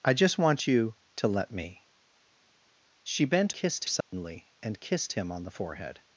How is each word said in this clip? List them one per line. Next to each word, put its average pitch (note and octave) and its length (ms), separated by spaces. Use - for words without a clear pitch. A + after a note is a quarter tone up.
I C3 120
just F3+ 240
want D#3 260
you A#2 300
to - 100
let G2+ 240
me" F2+ 360
She - 200
bent F3+ 300
kissed - 320
suddenly - 640
and A2 200
kissed - 320
him F2+ 180
on F2 140
the F#2 60
forehead. E2 500